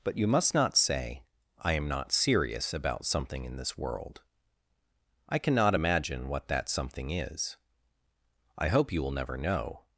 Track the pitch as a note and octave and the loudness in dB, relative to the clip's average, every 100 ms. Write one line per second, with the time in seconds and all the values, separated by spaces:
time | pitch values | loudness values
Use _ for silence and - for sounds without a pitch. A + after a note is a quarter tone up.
0 | - F2 G#2 C#3+ F3 D#3+ B2+ - - C2+ | -4 0 4 4 4 2 4 2 2 0
1 | A#1+ A#1+ - _ _ _ F2 D#2 D2 C#2 | -4 -10 -16 _ _ _ 0 0 0 -2
2 | - - - A2+ C2 A1+ - D#2+ C#2 A#1 | -2 0 4 4 2 -4 -4 -2 -2 -4
3 | - E2 C2+ C2+ B1 C2 C2 - B1+ A#1 | -2 -2 -2 -6 -6 -6 -6 -4 -4 -4
4 | - - _ _ _ _ _ _ _ _ | -8 -14 _ _ _ _ _ _ _ _
5 | _ _ _ D3+ - B2+ G#2 F#2+ E2+ E2+ | _ _ _ -2 2 4 6 6 4 2
6 | - C2 C2 C#2 - C#2 - - C2 - | 0 -6 -4 -4 0 -2 0 -4 -4 -6
7 | C2 F2 C#2 - - - _ _ _ _ | -4 -4 -4 -6 -8 -10 _ _ _ _
8 | _ _ _ _ _ - D#2+ A#2+ C#3+ E2+ | _ _ _ _ _ -4 2 2 2 -2
9 | C2+ C#2 B1+ B1+ D#2 G2 - - _ | -2 -2 -4 -4 -2 -2 -4 -10 _